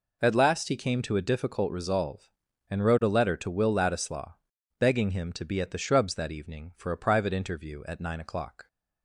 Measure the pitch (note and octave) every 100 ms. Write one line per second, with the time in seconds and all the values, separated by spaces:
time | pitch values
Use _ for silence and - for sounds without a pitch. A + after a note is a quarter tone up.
0 | _ _ A#2+ A2+ C#3 E3 - C3 C3 B2
1 | - G#2 F#2 B2 C3 - G2 F2+ F2 F#2+
2 | D#2 - _ _ _ _ _ G2 G#2 A#2+
3 | A2 G#2+ G#2+ D#2+ G2 F2+ A2 G2+ F#2 E2+
4 | - D2 - - _ _ _ _ B2 B2
5 | G2+ F#2 E2+ - D#2+ F#2+ F2 F2 - C#3
6 | G2+ - D#2+ D#2 D2 D#2 E2 _ F2+ E2+
7 | - A2 G2+ F#2+ F#2 E2 D#2 D2 - E2+
8 | F2 E2 D#2+ F2+ C2 - - _ _ _